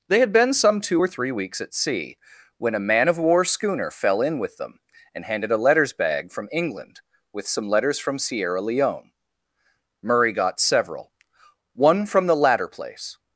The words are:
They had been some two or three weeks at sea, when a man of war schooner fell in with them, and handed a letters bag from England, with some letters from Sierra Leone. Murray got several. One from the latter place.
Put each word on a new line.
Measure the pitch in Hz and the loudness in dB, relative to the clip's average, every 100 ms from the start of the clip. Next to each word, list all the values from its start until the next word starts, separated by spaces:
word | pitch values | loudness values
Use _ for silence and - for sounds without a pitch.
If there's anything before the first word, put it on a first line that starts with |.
| _ | _
They | 202 | 2
had | 247 | 4
been | 220 247 | 4 4
some | 269 208 214 | 4 2 2
two | - 165 | 0 0
or | 180 | 0
three | - 127 | -2 -4
weeks | 117 95 - | -4 -6 -8
at | - | -10
sea, | - 160 104 65 - _ - _ _ | -6 -4 -4 -6 -14 _ -20 _ _
when | 117 | -4
a | 107 | -2
man | 101 110 147 | 2 4 4
of | 170 | 2
war | 165 175 | 2 2
schooner | 180 - 208 165 80 | 2 -2 -2 -2 -6
fell | - 107 98 | -2 0 0
in | 139 156 | 0 -2
with | 98 - | -6 -6
them, | 60 - _ _ _ | -14 -14 _ _ _
and | - | -14
handed | 87 110 107 | -8 -6 -2
a | 110 | 2
letters | 123 156 139 | 4 4 2
bag | - 82 73 90 | -2 -2 -2 -6
from | - 104 | -12 -8
England, | 160 170 95 - - _ _ _ | -6 -6 -8 -16 -20 _ _ _
with | 104 - | -12 -6
some | - 104 | -6 0
letters | 104 127 143 | 0 0 -4
from | - 139 | -6 -6
Sierra | - 120 90 92 | -6 -4 -2 -2
Leone. | 104 127 135 76 _ _ _ _ _ _ _ _ _ _ | -2 0 0 -2 _ _ _ _ _ _ _ _ _ _
Murray | 107 120 117 | -2 2 2
got | 107 92 - | 0 -2 -2
several. | - 131 90 78 - _ _ _ _ _ _ | 0 0 0 -10 -14 _ _ _ _ _ _
One | - 143 190 | 2 2 4
from | 208 196 180 | 0 0 2
the | |
latter | 156 143 113 | 2 4 2
place. | 90 - 62 - - - _ | -2 -8 -12 -12 -18 -18 _